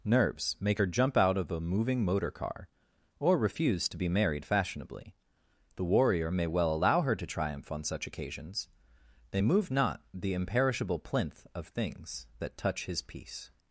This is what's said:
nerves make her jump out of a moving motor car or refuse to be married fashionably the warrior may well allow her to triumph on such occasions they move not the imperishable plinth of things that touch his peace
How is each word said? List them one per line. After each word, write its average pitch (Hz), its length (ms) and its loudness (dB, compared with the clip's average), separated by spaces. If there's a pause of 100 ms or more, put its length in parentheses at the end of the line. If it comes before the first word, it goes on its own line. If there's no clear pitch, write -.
nerves 107 560 2
make 101 200 0
her 98 100 4
jump 123 300 2
out 95 200 6
of 90 140 -2
a 82 80 -2
moving 110 460 0
motor 90 260 0
car - 380 -8 (500)
or 165 180 2
refuse 113 520 0
to - 80 -8
be 85 120 0
married 85 360 2
fashionably 80 680 -4 (600)
the 92 100 -2
warrior 90 460 4
may 87 160 0
well 82 260 2
allow 101 280 4
her 131 140 0
to 90 120 -6
triumph 76 440 -6
on 78 120 -6
such - 240 -6
occasions 76 640 -8 (600)
they 98 100 2
move 160 320 4
not 127 320 0 (100)
the 92 200 -2
imperishable 95 680 0
plinth - 540 -4
of 85 140 -8
things - 600 -8 (120)
that - 180 -6
touch - 280 -2
his 85 160 -4
peace - 500 -16 (200)